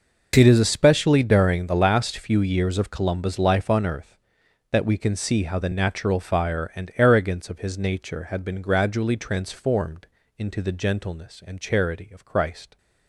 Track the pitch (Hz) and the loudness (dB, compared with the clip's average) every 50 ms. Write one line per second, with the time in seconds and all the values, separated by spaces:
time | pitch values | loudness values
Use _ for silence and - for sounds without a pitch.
0 | _ _ _ _ _ _ - 131 123 120 120 113 110 - - - - 147 156 - | _ _ _ _ _ _ 6 8 8 8 8 6 4 0 0 4 4 4 4 4
1 | - 160 147 139 127 107 107 101 95 90 90 87 90 87 90 90 95 95 104 120 | 2 2 2 2 4 4 4 4 4 4 2 -2 -2 -2 0 2 4 4 2 2
2 | 120 - - - - - 110 104 98 92 92 90 90 92 90 98 98 - - - | 0 -4 -10 -12 -4 0 0 0 2 0 0 0 0 0 0 -2 -4 -4 -4 -4
3 | 98 92 87 92 90 95 90 - 92 92 92 98 - - 110 110 101 90 78 69 | -2 -2 -2 -2 -4 -4 -2 0 2 2 2 2 2 0 0 0 0 -2 -6 -6
4 | - _ _ _ _ _ _ _ _ _ _ _ _ _ - 110 - 107 107 - | -12 _ _ _ _ _ _ _ _ _ _ _ _ _ -2 -2 0 0 -2 0
5 | - 110 101 - - - 120 110 92 82 92 92 92 90 90 95 95 95 - - | 0 -4 -4 -4 -4 -2 -2 -2 -2 -2 -4 -4 -4 -4 -2 -2 -2 -2 -4 -2
6 | - 101 95 92 - - 92 85 85 85 82 82 82 - - 92 92 90 - - | -2 0 -2 -2 -2 -2 -2 0 0 -2 -4 -6 -6 -8 -10 -12 -12 -10 0 2
7 | 120 123 120 110 92 95 87 87 - - 90 - - 98 95 101 98 95 92 92 | 4 6 6 4 2 0 -6 -6 -6 -12 -12 -8 -8 -8 -6 -4 -2 -2 -2 -4
8 | - - 87 82 85 - - 95 92 98 92 95 92 98 95 92 98 104 104 117 | -6 -10 -10 -10 -8 -8 -8 -8 -6 -6 -8 -8 -2 0 2 2 2 0 -2 -2
9 | 113 113 120 113 - - 104 92 92 - - - _ 135 123 107 87 82 80 85 | -2 -2 -4 -4 -4 -6 -6 -6 -6 -8 -12 -6 _ -2 0 0 -2 -4 -10 -14
10 | - _ _ _ _ _ _ - 107 101 - 107 92 95 92 87 - 98 101 101 | -20 _ _ _ _ _ _ -8 -8 -6 -6 -4 -4 -4 -4 -2 -2 -2 -2 -2
11 | - 98 85 80 80 - - - - 92 95 92 - - 117 104 92 85 82 - | -6 -8 -10 -10 -14 -18 -20 -20 -16 -14 -14 -14 -6 -2 0 0 0 0 -4 -8
12 | 98 - 95 - _ _ - 101 85 80 82 - - _ _ _ _ _ _ _ | -12 -20 -20 -20 _ _ -2 -2 -2 -2 -6 -16 -20 _ _ _ _ _ _ _
13 | _ | _